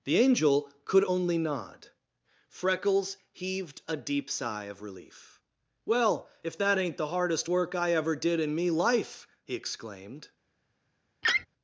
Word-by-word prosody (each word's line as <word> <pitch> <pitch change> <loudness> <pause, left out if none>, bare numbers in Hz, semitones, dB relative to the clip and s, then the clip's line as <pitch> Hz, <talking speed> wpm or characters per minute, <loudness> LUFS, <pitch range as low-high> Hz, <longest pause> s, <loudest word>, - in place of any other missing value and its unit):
The 145 - +2
Angel 150 - +5 0.2
could 195 +1 +5
only 180 -2 +1
nod. 155 -4 -4 0.6
Freckles 195 +1 0 0.2
heaved 185 -5 -6
a 160 -1 -2
deep 140 -1 -3
sigh 115 -6 -3
of 100 0 -12
relief. 95 -4 -15 0.5
"Well, 230 -1 +2
if 165 - -5
that 200 0 +4
ain't 180 -5 -1
the 155 -2 -2
hardest 175 -2 0
work 180 +1 0
I 175 -1 +1
ever 160 -1 +1
did 170 +2 +1
in 150 -1 -1
me 175 +1 +1
life!" 210 +8 +1 0.2
he - - -6
exclaimed. 110 +6 -9
165 Hz, 140 wpm, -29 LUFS, 145-185 Hz, 0.6 s, Angel